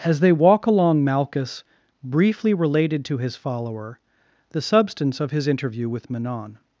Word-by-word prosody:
As 165 -3 +1
they 185 +1 +6
walk 180 +7 +5
along 175 -9 +4
Malchus 140 -1 -2 0.4
briefly 205 - +1
related 155 -4 0
to 140 +1 -4
his 125 -1 -5
follower 115 -3 -8 0.5
the 160 - -5
substance 155 - +1
of 150 -3 -4
his 150 -1 -2
interview 130 -5 -2
with 120 +4 -8
Manon. 115 -3 -8
145 Hz, 150 wpm, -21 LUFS, 125-165 Hz, 0.5 s, they